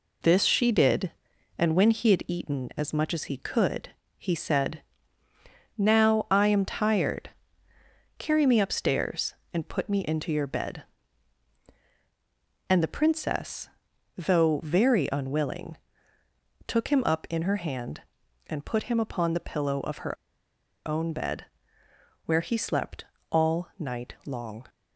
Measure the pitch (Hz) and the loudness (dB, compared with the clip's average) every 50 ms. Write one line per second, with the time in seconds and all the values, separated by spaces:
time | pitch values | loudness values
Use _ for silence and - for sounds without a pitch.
0 | _ _ _ _ - 165 175 196 - - - - 240 240 214 - 139 127 - 190 | _ _ _ _ 4 4 4 4 4 0 0 2 2 2 4 4 4 4 4 0
1 | 190 170 _ _ _ _ _ _ _ _ _ - 175 160 160 175 202 226 220 - | -2 -6 _ _ _ _ _ _ _ _ _ 0 0 2 4 4 4 4 4 4
2 | - 226 196 - - - 175 175 - - 143 135 127 - - - 151 - - 151 | 4 4 4 4 2 -6 -6 -6 -4 -4 -4 -4 -4 -6 -4 -6 -4 -2 0 -2
3 | 156 - - 156 - - 143 131 _ - - 240 202 - - - - - - _ | -2 -2 -2 -6 -4 -8 -8 -8 _ -2 0 0 0 2 0 -4 -8 -10 -20 _
4 | _ _ _ _ - - 175 - - - 156 139 135 139 151 151 _ _ _ _ | _ _ _ _ -4 -4 -2 -2 0 0 2 2 2 0 -6 -12 _ _ _ _
5 | _ _ _ _ _ _ _ _ _ - - _ _ _ _ - 196 214 220 220 | _ _ _ _ _ _ _ _ _ -20 -20 _ _ _ _ 0 2 4 4 6
6 | 220 220 220 220 - _ 190 202 208 208 208 202 190 - - - 214 214 220 196 | 6 4 4 2 0 _ 2 4 4 4 4 2 2 0 -2 -2 0 2 2 2
7 | 156 - - - - - _ _ _ _ _ _ _ _ _ _ - - _ _ | 0 -2 -2 -6 -10 -14 _ _ _ _ _ _ _ _ _ _ -20 -20 _ _
8 | _ _ _ _ - - 311 311 294 262 247 220 202 - - - - 147 139 123 | _ _ _ _ -2 0 2 4 4 6 6 4 4 2 -2 -2 0 0 2 2
9 | 69 - - - - - - _ _ _ - 170 - _ - - - - 202 196 | 0 -2 -4 -6 -6 -6 -8 _ _ _ -6 -4 -4 _ -4 -4 -2 0 -2 -2
10 | - - 160 156 - - 151 151 143 139 - 120 117 - - - - _ _ _ | 0 0 -2 -2 -2 -2 -2 -2 -2 -2 -4 -4 -4 -6 -8 -12 -16 _ _ _
11 | _ _ _ _ _ _ _ _ _ _ _ _ _ - _ _ _ _ _ _ | _ _ _ _ _ _ _ _ _ _ _ _ _ -20 _ _ _ _ _ _
12 | _ _ _ _ _ _ _ _ _ _ _ _ _ _ 185 180 160 - - - | _ _ _ _ _ _ _ _ _ _ _ _ _ _ 2 2 2 0 0 2
13 | 311 320 311 - - - - - - - - - - - _ _ _ _ _ _ | 2 2 2 0 -2 -2 -4 -4 -4 -8 -12 -14 -16 -18 _ _ _ _ _ _
14 | _ _ _ - 165 - 185 170 165 160 156 - - 151 151 185 233 269 254 190 | _ _ _ -6 0 2 4 4 6 4 2 0 -2 0 2 2 4 4 4 2
15 | 139 - - 143 131 135 135 156 147 131 - - - - 151 - _ _ _ _ | 2 0 -2 -4 -4 -2 -2 -2 -2 -2 -4 -8 -10 -12 -14 -16 _ _ _ _
16 | _ _ _ _ _ _ _ _ _ _ _ _ - - - 226 - - 294 269 | _ _ _ _ _ _ _ _ _ _ _ _ -14 -2 -2 -2 0 2 0 2
17 | - - 160 - - - 165 165 170 185 202 190 165 160 135 127 120 131 147 - | 2 2 0 -2 -2 -4 -4 -2 0 0 -2 -2 -2 -4 -4 -4 -6 -6 -8 -10
18 | - _ _ _ _ _ _ _ _ - 160 151 - - - 220 - - 240 226 | -14 _ _ _ _ _ _ _ _ -8 -8 -6 -4 -2 -4 -4 -2 -2 -2 -2
19 | 220 - - - 170 165 165 170 _ - - 151 143 143 139 139 - - 151 - | -2 -2 -2 -2 0 0 0 -2 _ -4 -4 -2 -2 0 -2 -2 -4 -6 -8 -6
20 | - 160 - _ _ _ _ _ _ _ _ _ _ _ _ _ _ 151 151 160 | -6 -8 -8 _ _ _ _ _ _ _ _ _ _ _ _ _ _ -4 -2 -2
21 | 165 165 151 - - 71 76 - - _ _ _ _ _ _ _ _ _ _ _ | -2 -2 -4 -4 -4 -4 -6 -6 -10 _ _ _ _ _ _ _ _ _ _ _
22 | _ _ _ _ _ - 165 165 - - 233 220 - - 175 139 - - - - | _ _ _ _ _ 0 0 0 0 -2 -4 -4 -2 -2 -2 -2 -2 -4 -10 -16
23 | - _ _ _ _ _ - 160 160 160 165 170 175 - _ - 160 131 123 120 | -16 _ _ _ _ _ 0 2 2 2 0 -2 -4 -8 _ -8 -6 -6 -4 -6
24 | 123 - - _ _ 147 135 120 120 110 104 113 123 - _ _ _ _ _ | -8 -10 -14 _ _ -8 -6 -6 -6 -8 -10 -12 -14 -18 _ _ _ _ _